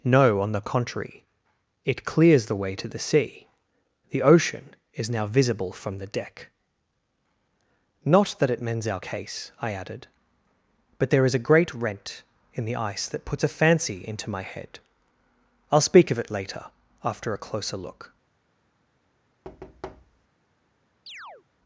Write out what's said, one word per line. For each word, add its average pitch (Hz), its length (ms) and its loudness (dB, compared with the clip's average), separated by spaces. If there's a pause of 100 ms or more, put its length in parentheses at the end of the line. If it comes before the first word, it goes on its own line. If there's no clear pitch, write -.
"No, 127 380 6
on 104 100 -2
the 101 100 -2
contrary, - 600 -6 (640)
it - 200 -4
clears 156 420 6
the 107 80 -4
way 98 200 -6
to - 120 -10
the 110 100 -12
sea; - 500 -2 (600)
the - 140 -4
ocean 151 520 4 (180)
is 113 180 -6
now 107 160 -2
visible 104 440 0
from 98 280 -10
the 98 80 -10
deck. - 420 -10 (1500)
Not 180 360 4
that 135 100 2
it 123 140 -2
mends 113 240 -4
our 95 120 -4
case," - 540 -10 (100)
I 110 120 -4
added. 101 340 -12 (920)
"But 127 120 -2
there 135 160 4
is 127 80 2
a 120 100 -2
great 160 300 4
rent 113 500 -8 (300)
in 113 140 -6
the 120 100 -6
ice 104 320 -6
that - 160 -8
puts - 180 -4
a 147 60 0
fancy 160 580 2
into 107 220 -8
my 95 140 -6
head; - 380 -16 (920)
I'll 147 100 4
speak - 300 6
of 117 80 0
it 113 100 -6
later 98 380 -8 (360)
after 117 300 -6
a 101 60 -4
closer - 400 -8
look." - 340 -16 (3500)